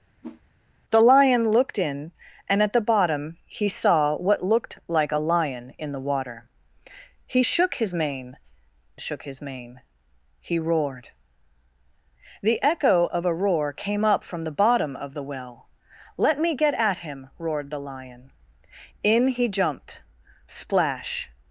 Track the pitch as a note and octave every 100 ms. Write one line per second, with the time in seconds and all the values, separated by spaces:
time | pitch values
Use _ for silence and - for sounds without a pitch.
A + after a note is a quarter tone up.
0 | _ _ - - _ _ _ _ _ A3+
1 | A#3 C4+ C4+ B3 A3+ A3 C4+ - D#3+ C#3+
2 | D#3 _ - - - G3+ G#3 A#3+ G#3+ G#3+
3 | F3 D3 D3 E3 _ - G3+ - G#3+ E3
4 | D3 D3+ F3+ G#3 F#3 A3+ - - - E3
5 | D3+ D3+ D#3 E3+ D3+ B2+ B2 - D3+ C#3
6 | C3+ C#3 B2+ A#2 - _ _ _ - -
7 | - _ - B3+ B3 - F4+ - G#3 F3
8 | D3+ C3+ B2+ - _ - _ _ _ -
9 | - D3 C#3+ C3+ C#3+ C3 A#2+ B2+ _ _
10 | _ _ _ _ - E3+ D#3+ E3 C#3+ C3
11 | - _ _ _ _ _ _ _ _ _
12 | _ _ - - G3+ A#3 C#4 E4+ C4+ F3+
13 | F3 F3 F3 E3 G3 E3 D3 C#3 G3 G#3
14 | G#3+ G3 - E3+ D#3+ D3 G#3+ A#3+ D3 C3+
15 | C#3 C#3+ C#3 C#3 B2+ A#2+ - _ _ -
16 | - - A#3+ D4 E4+ C#4 D4+ - A3 F#3+
17 | E3 C#3 C3 - E3 D3+ C#3+ C#3+ C#3+ C3
18 | C3 B2 C3 _ _ _ _ - - _
19 | G#3 A3+ C4 B3 A#3+ G3 E3+ C#3 - -
20 | _ _ _ _ - - - F#3+ D#3 B2+
21 | - - - - _